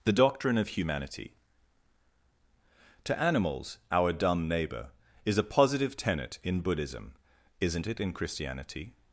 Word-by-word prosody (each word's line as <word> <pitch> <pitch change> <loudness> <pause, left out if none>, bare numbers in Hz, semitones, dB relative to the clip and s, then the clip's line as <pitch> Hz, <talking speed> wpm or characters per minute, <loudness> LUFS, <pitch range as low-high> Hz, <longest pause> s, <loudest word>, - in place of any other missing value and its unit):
The 110 - +4
doctrine 135 +1 +5
of 105 - +1
humanity 75 -7 -4 1.7
to - - -1
animals, - - +1
our 90 0 +4
dumb 85 -1 +1
neighbor, 80 -1 -3 0.3
is 105 -1 +1
a 105 - +5
positive 135 +4 +4
tenet 70 -6 -2
in 90 0 -1
Buddhism; 75 -8 -4 0.4
isn't 85 -2 0
it 115 +1 -4
in 95 -4 -2
Christianity? 65 -3 -7
90 Hz, 125 wpm, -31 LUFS, 80-110 Hz, 1.7 s, doctrine